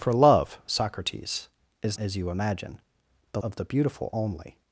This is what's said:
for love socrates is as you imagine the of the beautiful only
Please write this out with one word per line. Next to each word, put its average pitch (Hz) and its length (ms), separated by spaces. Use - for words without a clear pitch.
for 123 120
love 120 520
socrates - 800
is 107 160
as 101 160
you 90 140
imagine 92 540
the 104 80
of 98 180
the - 80
beautiful - 480
only 107 460